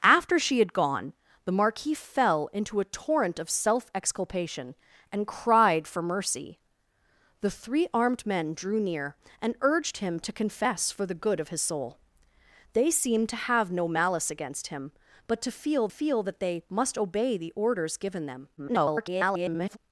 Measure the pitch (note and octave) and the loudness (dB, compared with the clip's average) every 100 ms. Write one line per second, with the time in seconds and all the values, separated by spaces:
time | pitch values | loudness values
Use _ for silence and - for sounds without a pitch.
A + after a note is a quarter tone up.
0 | G3 D#4+ - F4 - B3+ G3 - D3 C3 | 8 6 6 2 4 4 4 4 0 0
1 | B2 - _ _ - F#3 G#3+ A3 D4+ D4+ | -4 -14 _ _ -2 2 2 0 -4 -6
2 | - - A#3 D#3 D3 G3+ G#3 G#3 F#3+ - | -2 2 4 2 -2 -6 -4 -2 -4 -6
3 | - D#4 F#3 E3 E3 - G#3+ A#3 - F#3+ | 0 2 0 -2 -4 0 2 0 -2 -4
4 | - - F3+ F#3 E3+ - B2+ - _ - | -4 -4 -4 -4 -4 -8 -10 -16 _ -20
5 | _ G3+ G#3 - A#3 A3+ G#3+ D#3+ D#3 F3+ | _ -6 -4 -4 4 8 8 4 -2 -4
6 | E3+ F#3+ - - C#3+ - _ _ _ _ | -2 -2 -2 -4 -8 -18 _ _ _ _
7 | _ _ _ _ G3+ - - C#4+ F4 A3+ | _ _ _ _ -4 -4 -2 0 2 2
8 | A#3+ B3 G#3 F#3 D#3+ D#3+ F#3 A3 G3 D#3+ | 2 0 -2 -2 -2 -4 -2 0 0 -2
9 | C#3+ - - - A3+ A#3 C4+ E4 - - | -6 -10 -20 -6 -4 0 2 2 -2 -4
10 | G3 E3+ - - G#3+ - B3 G3 - - | -4 -4 -6 -4 -4 0 -2 0 -4 -2
11 | F#3+ E3+ G#3+ F3+ D#3 D#3+ - D#3 A#2+ - | -6 -2 -2 -2 -4 -4 -4 -4 -6 -10
12 | _ _ _ _ _ - _ A3 D4+ E4 | _ _ _ _ _ -20 _ 2 4 2
13 | B3+ A3 A3+ A3+ - A#3 G3 F3+ E3+ D#3+ | 2 2 2 -2 0 2 2 0 0 2
14 | F3 E3+ - D3+ C#3 C#3 - D3 C#3 _ | 2 0 -4 -6 -8 -8 -8 -8 -10 _
15 | _ - - A3+ B3+ - D4+ D4 G#3+ - | _ -20 -4 -2 -2 -4 -2 0 0 0
16 | D4+ A#3+ G3 - F3+ E3+ _ F#3+ C4 - | 0 0 -2 -4 -4 -4 _ -2 0 0
17 | G3+ G3+ B3+ G3+ E3 - A3 G#3 D#3+ - | -2 0 0 0 -4 -2 0 0 -2 -4
18 | F#3+ F3+ D3 B2+ C#3+ - C#3+ A3+ D3 D3+ | -6 -4 -6 -8 -14 -14 -2 2 4 2
19 | - F3+ F#3+ F#3+ F3 E3 F#3 - _ | -2 0 0 0 -2 -2 -4 -6 _